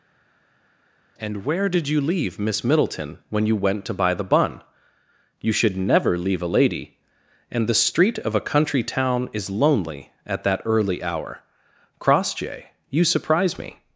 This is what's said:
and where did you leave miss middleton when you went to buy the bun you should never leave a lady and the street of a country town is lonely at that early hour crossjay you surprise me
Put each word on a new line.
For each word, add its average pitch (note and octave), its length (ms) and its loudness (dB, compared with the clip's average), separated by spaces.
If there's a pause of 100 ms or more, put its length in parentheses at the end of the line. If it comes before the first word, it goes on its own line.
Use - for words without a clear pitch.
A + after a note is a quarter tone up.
(1200)
and G#2 260 -6
where F3+ 240 0
did E3 200 0
you D3+ 120 2
leave C#3 380 -2
miss G#2 240 -2
middleton A2+ 560 0 (100)
when G#2+ 180 0
you A2 80 4
went G2 300 0
to A2+ 80 -4
buy F#2 200 2
the F2+ 100 -2
bun G2+ 380 0 (800)
you A2+ 120 0
should G2 240 0
never G#2 400 2
leave F2+ 260 0
a E2+ 100 -2
lady F#2+ 440 0 (520)
and A#2 180 0
the A2+ 80 2
street G#3+ 440 2
of - 160 -4
a G#2 60 2
country D3 420 0
town B2+ 500 -2
is G2+ 160 -6
lonely G2 600 0 (160)
at G2 160 -4
that F#2+ 220 0
early G#2+ 360 2
hour E2 420 -6 (560)
crossjay C3+ 680 0 (240)
you D#3+ 120 2
surprise D#3+ 540 0
me - 220 -12 (160)